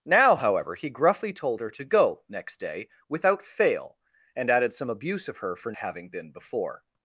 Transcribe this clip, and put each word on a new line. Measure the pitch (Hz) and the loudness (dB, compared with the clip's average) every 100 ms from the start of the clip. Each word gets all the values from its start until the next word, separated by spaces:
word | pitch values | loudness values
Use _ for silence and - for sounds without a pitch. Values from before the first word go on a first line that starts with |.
Now, | 143 196 262 | 4 6 8
however, | 180 120 92 76 | 6 4 2 -2
he | 85 147 | -8 -8
gruffly | 123 160 202 214 | 2 2 2 -6
told | 190 139 110 | -4 -4 -4
her | 110 | -6
to | - | -10
go | 135 214 127 78 _ | 2 4 4 0 _
next | 101 - - | -12 -10 -10
day | 87 80 - _ _ | -10 -10 -14 _ _
without | 156 190 196 | 0 0 0
fail, | - - 190 87 65 _ _ _ _ | -6 0 2 2 -6 _ _ _ _
and | - 123 | -4 2
added | 123 120 | 2 2
some | - 127 | -2 -8
abuse | 107 147 196 - | -6 -6 -6 -8
of | 107 | -8
her | 98 | -8
for | 87 117 107 | -8 -10 -8
having | 104 85 87 | -10 -10 -12
been | 90 80 | -12 -12
before. | - - 120 82 - _ _ | -18 -8 -6 -6 -8 _ _